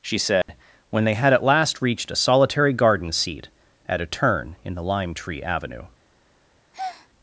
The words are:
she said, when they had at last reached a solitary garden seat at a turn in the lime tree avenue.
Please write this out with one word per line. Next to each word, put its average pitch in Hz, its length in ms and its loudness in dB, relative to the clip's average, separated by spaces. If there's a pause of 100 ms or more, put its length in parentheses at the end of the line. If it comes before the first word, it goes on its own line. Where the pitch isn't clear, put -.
she - 160 -4
said, 95 360 0 (380)
when 110 140 2
they 110 100 2
had 135 180 4
at 123 100 4
last 143 380 2
reached 120 300 -2
a - 40 -6
solitary 139 580 2
garden 104 400 2
seat 71 360 -6 (380)
at 90 140 -2
a 85 60 -4
turn 82 480 -2 (100)
in 92 100 -6
the 85 80 -8
lime 92 300 -2
tree 78 300 -10
avenue. 69 460 -6 (1300)